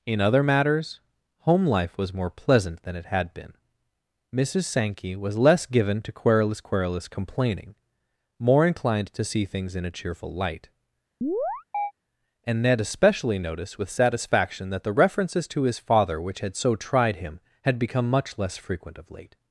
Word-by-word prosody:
In 115 -3 -2
other 105 +7 +5
matters 145 +3 +2 0.4
home 175 +4 +4
life 95 - 0
was 95 -1 -4
more 90 -2 -4
pleasant 95 - +2
than 90 - -9
it 85 -1 -10
had 90 0 -2
been. - - -15 0.8
Missus 135 +8 0
Sankey 100 -6 -2
was 100 +2 -5
less 155 +8 +6
given 110 -4 +1
to 110 - -9
querulous 110 -2 +2
querulous 90 -3 -3
complaining, 100 +2 -4 0.7
more 130 +7 +6
inclined 115 - -1
to 110 - -3
see 105 -1 -1
things 95 -1 -7
in 90 - -5
a 90 - -5
cheerful - - -9
light, - - -5 1.7
and 115 -1 -1
Ned 125 -2 +5
especially 125 - +3
noticed 85 +3 -7
with 100 -4 -5
satisfaction 120 -5 +1
that 95 -1 -5
the 105 - -3
references 185 - +2
to 145 - -2
his 125 -4 +1
father 100 -8 +2
which 95 +2 -7
had 100 -2 -6
so 125 -3 +2
tried 115 -2 +1
him 90 -2 -11 0.2
had 135 -3 +2
become 120 0 -1
much 135 -2 0
less 95 -2 -4
frequent - - -9
of - - -20
late. - - -18
110 Hz, 165 wpm, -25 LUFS, 95-130 Hz, 1.7 s, less